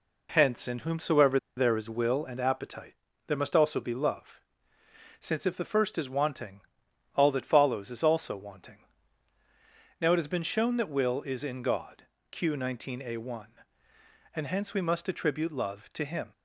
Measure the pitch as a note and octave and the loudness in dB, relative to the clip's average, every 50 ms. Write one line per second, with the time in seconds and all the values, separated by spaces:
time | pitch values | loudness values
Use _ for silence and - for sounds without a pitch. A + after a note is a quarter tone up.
0 | _ _ _ _ _ - - D#3+ D3 C3 A#2+ - - B2+ B2 A#2+ - D#3+ E3 D#3 | _ _ _ _ _ 0 4 4 4 4 2 -4 -6 -6 -6 -6 -4 -6 -6 -4
1 | - - D#3+ D3 C#3+ C3+ B2+ C3+ _ _ _ B2+ C3 A#2+ A2+ A2 G#2+ A2+ A2 A#2 | 0 2 6 6 6 6 6 2 _ _ _ 2 2 4 4 2 -2 -4 -2 0
2 | A#2 A#2 B2+ C#3+ D3+ C3 B2 B2 B2 C3 C3 - - - - A2 - - _ _ | 0 0 0 -2 -4 -6 -6 0 0 0 0 0 -6 -12 -10 -12 -14 -14 _ _
3 | _ _ _ _ _ - D3+ C#3 C#3+ C3+ - E3 D3+ - - C3+ A#2 B2+ A#2 B2+ | _ _ _ _ _ -6 -2 -2 -2 2 6 4 4 4 2 -4 -4 -4 -4 -2
4 | C#3+ C#3 G2 - _ - - - _ _ _ _ _ _ _ _ _ _ _ - | -2 -2 -2 -4 _ -20 -20 -20 _ _ _ _ _ _ _ _ _ _ _ -20
5 | - - - _ - - D#3+ D3+ - F#3 - - - - - G#3+ G#3+ - - F3+ | -20 -20 -20 _ -6 -6 -4 -2 -2 -4 -2 -4 -8 0 0 0 0 2 -2 -4
6 | C#3+ B2+ C3 C#3 D3 D3+ C#3+ - A#2+ G2 G2 G2+ _ _ _ _ _ _ _ _ | -6 -2 -2 0 0 0 -2 -6 -10 -12 -12 -18 _ _ _ _ _ _ _ _
7 | _ _ _ C3 C#3 D3 C3+ C3+ - - - D3 C#3+ C#3 A#2+ G#2 G2 G#2+ B2 A2+ | _ _ _ 4 4 6 4 0 0 6 6 6 6 6 2 -2 -4 -8 -4 2
8 | - D#3 D#3+ D#3+ - - G#2+ G2 G2+ G2+ F#2+ F#2+ - - - _ _ _ _ _ | 2 2 2 2 -2 -6 -8 -8 -8 -14 -14 -14 -18 -18 -20 _ _ _ _ _
9 | _ _ _ _ _ _ _ _ _ _ _ _ _ _ _ - _ _ _ _ | _ _ _ _ _ _ _ _ _ _ _ _ _ _ _ -20 _ _ _ _
10 | E3+ E3 F3 E3+ D3+ D3 F3+ F3 E3 - - A3 A3+ B3 A#3+ A#3+ G#3+ D#3+ C#3+ C#3 | 2 4 4 4 2 -2 -2 -2 -2 -2 0 0 0 0 0 -2 -2 -2 0 0
11 | C3 B2 B2 C#3 - C#3+ C3 A#2 C3+ C3+ B2 C3 A#2+ C3 A2 E2+ C#2 - - - | 2 2 0 -2 -4 -4 -4 -4 -4 -6 -6 -2 0 0 0 0 -2 -10 -18 -20
12 | - _ _ _ _ _ - - F3 D#3+ D3+ C#3 B2+ B2+ B2+ A#2+ - C#3 B2+ B2+ | -20 _ _ _ _ _ -8 -4 -2 -2 -2 -2 -4 -4 -6 -6 -8 -10 -8 -8
13 | C3 B2 A#2 A#2 A2+ B2+ A#2+ A2 G#2 G#2 _ - - _ _ _ _ _ _ _ | -6 -6 -6 -6 -6 -8 -10 -10 -12 -16 _ -20 -20 _ _ _ _ _ _ _
14 | _ _ _ _ _ _ _ E3 D3+ C3 E3+ G3 G#3 - - G3+ F3+ E3 E3+ E3 | _ _ _ _ _ _ _ -6 -4 -2 -2 -2 -4 -2 -2 -2 0 0 -2 0
15 | - - D#3+ - - D#3 C3+ D3+ D#3 E3 D#3 C3 A2 G2 G2+ G2+ - - _ - | -2 -6 -6 0 0 -2 0 0 -6 -4 -2 -4 -4 -4 -4 -10 -16 -12 _ -6
16 | D3+ C#3 D#3+ E3 G#2+ G2+ _ _ | -6 -4 -4 -6 -6 -8 _ _